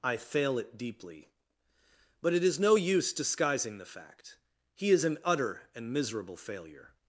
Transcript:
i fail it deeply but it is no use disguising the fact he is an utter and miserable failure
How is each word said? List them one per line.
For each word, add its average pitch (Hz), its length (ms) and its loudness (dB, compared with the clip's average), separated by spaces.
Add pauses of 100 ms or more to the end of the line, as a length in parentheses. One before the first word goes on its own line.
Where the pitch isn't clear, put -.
i 123 140 0
fail 139 400 0
it 113 200 -6
deeply 95 520 -10 (920)
but 170 120 2
it 175 100 4
is 165 160 4
no 208 160 6
use 185 380 4
disguising 139 640 -2
the 92 80 -14
fact - 520 -20 (360)
he 202 160 -2
is 170 140 6
an 156 200 0
utter 139 400 0 (100)
and 117 180 -8
miserable 107 440 -4
failure 82 580 -14 (160)